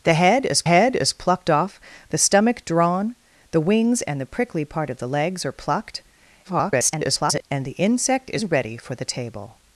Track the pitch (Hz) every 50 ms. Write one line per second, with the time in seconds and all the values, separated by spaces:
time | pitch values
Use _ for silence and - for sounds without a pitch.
0 | _ 170 165 156 180 180 220 269 131 - 143 - - 165 175 175 214 262 254 -
1 | 135 - - - - 180 180 - _ - 156 143 175 208 - - - - - -
2 | - _ - 151 - - - 196 214 233 240 - _ - 165 170 170 175 180 185
3 | 202 226 247 _ _ _ _ _ _ _ - 165 151 180 214 226 226 233 247 240
4 | - - 147 139 131 - - - 247 - - 165 151 - - 165 156 131 127 -
5 | 127 123 139 147 151 175 185 175 - 139 - - - - 147 196 - - - -
6 | _ _ _ _ _ _ _ _ _ - 185 160 151 196 156 123 117 - - 156
7 | - - 127 - 151 147 143 147 - _ 139 139 131 135 131 - 175 208 240 240
8 | - - 254 262 _ - - - 220 180 165 135 123 110 113 117 - - 131 -
9 | 127 - - 131 123 117 107 104 101 107 - _ _ _ _